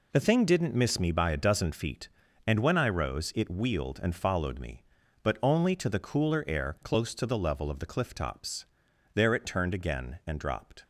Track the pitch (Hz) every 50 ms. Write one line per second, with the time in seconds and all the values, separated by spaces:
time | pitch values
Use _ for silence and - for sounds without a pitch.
0 | _ _ - 143 - - 226 254 233 165 175 170 170 160 - 120 127 110 - -
1 | 92 85 82 85 85 85 78 73 - 101 104 - 95 80 - - - 76 62 _
2 | - - _ _ _ _ _ _ _ 113 110 107 113 151 180 175 147 117 95 87
3 | 76 65 65 76 85 - - 110 110 - 87 92 117 127 110 80 65 65 67 -
4 | - 90 85 - - 95 95 87 76 67 64 - 60 58 57 - _ _ _ _
5 | _ _ _ _ _ 110 110 - - 131 151 165 170 185 185 180 - 131 95 95
6 | - - - 143 151 156 156 156 - - 78 73 65 69 76 _ - - - 110
7 | 117 - - - 127 120 127 107 90 78 73 - 76 73 73 71 - - - 127
8 | 123 - - - 78 58 - - - - - - - _ _ _ _ _ _ _
9 | _ _ _ 104 110 113 117 - - - - 95 90 90 95 92 87 82 73 64
10 | 64 62 80 - _ 82 78 76 - 73 62 50 - _ - - -